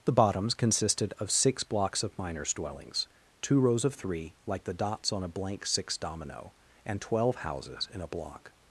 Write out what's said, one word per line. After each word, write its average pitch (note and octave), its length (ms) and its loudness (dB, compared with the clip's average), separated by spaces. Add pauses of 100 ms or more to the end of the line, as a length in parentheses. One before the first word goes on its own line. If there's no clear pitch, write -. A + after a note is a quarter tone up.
The D#3 60 6
Bottoms G#2+ 440 4
consisted A2 640 2
of G#2 100 -4
six - 340 4
blocks G2+ 380 0
of G#2 160 -4
miners' E2 380 -4
dwellings, - 520 -6 (320)
two C#3+ 200 4
rows A#2+ 260 6
of C3 80 2
three, E2+ 420 -6 (120)
like G2 160 -4
the G2 100 -4
dots G#2 400 -2
on G2 100 -2
a F#2 40 -4
blank F#2+ 360 -6
six - 320 -2
domino, D#2 580 -8 (300)
and G2+ 160 -4
twelve A#2 380 2
houses C2+ 560 -6
in F#2 80 -6
a E2 60 -6
block. E2 440 -10 (180)